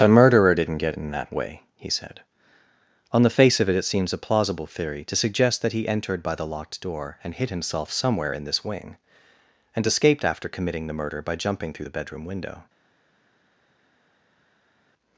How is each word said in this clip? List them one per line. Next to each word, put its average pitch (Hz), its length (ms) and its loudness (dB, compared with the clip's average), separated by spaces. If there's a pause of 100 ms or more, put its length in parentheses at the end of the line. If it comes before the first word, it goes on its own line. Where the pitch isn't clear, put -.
"A 104 60 6
murderer 107 480 8
didn't 80 240 0
get 78 180 -2
in 76 160 -8
that 69 180 -6
way," 73 340 -8 (120)
he - 140 -14
said. - 320 -8 (880)
"On 123 120 6
the 117 60 6
face 135 300 6
of 101 80 4
it, 92 80 2
it 92 80 0
seems 92 300 -2
a 92 40 -4
plausible 95 480 0
theory 76 380 -8
to - 140 -8
suggest 120 440 0
that 110 120 -2
he 113 160 -4
entered 98 340 -2
by 82 120 -4
the 78 120 -6
locked 76 320 -8
door 76 420 -8
and 85 140 -8
hid 123 140 -4
himself 82 420 -6
somewhere 85 420 -2
in 73 120 -8
this - 200 -4
wing, - 320 -10 (760)
and 113 140 -2
escaped 147 360 2
after 85 240 -2
committing 82 380 -4
the 78 80 -8
murder 76 260 -6
by 85 140 -4
jumping 85 400 -4
through 73 120 -10
the - 60 -10
bedroom 76 360 -10
window. 85 380 -10 (2500)